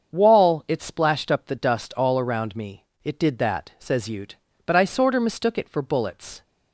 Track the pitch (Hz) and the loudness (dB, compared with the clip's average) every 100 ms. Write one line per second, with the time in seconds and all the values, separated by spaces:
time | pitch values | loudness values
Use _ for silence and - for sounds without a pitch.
0 | _ 160 208 220 180 160 - 156 - - | _ 2 6 8 6 2 -2 -6 -6 0
1 | 156 147 - 147 - 131 135 117 - - | 0 0 -2 -4 -2 -4 0 -2 -4 -2
2 | 131 127 123 117 110 110 104 98 _ _ | 0 0 -2 -4 -4 -8 -12 -14 _ _
3 | - 147 156 117 117 90 - _ - 127 | -10 -2 -2 0 -2 -2 -8 _ -4 -4
4 | 107 104 101 - _ _ - 175 190 - | -4 -10 -12 -20 _ _ 0 2 2 2
5 | 262 254 233 - 233 - - 151 139 139 | 0 2 -2 -2 -4 -4 -6 -8 -2 -2
6 | 104 - - - _ _ _ | -2 -8 -20 -20 _ _ _